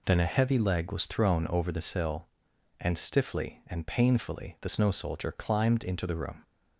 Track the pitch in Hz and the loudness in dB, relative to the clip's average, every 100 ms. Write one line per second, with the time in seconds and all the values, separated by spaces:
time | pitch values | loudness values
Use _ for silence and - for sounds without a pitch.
0 | - 87 87 - 131 131 104 87 85 85 | 4 4 4 2 2 2 2 0 -2 -4
1 | - - 104 85 80 87 85 82 - 95 | -4 2 2 2 2 -2 -2 -2 -2 -2
2 | 80 76 - _ _ _ _ _ 92 87 | -2 -4 -8 _ _ _ _ _ -2 -2
3 | - 139 - 85 - - - 85 - - | 0 0 0 -4 -4 -10 -8 -6 -4 2
4 | 123 123 - - - - - - 104 - | 4 4 0 -8 -10 -6 -4 2 2 2
5 | 78 78 82 - - 107 113 117 98 90 | -4 -4 -6 -6 -2 2 4 2 0 -4
6 | 90 82 - - _ _ _ | -2 -4 -4 -8 _ _ _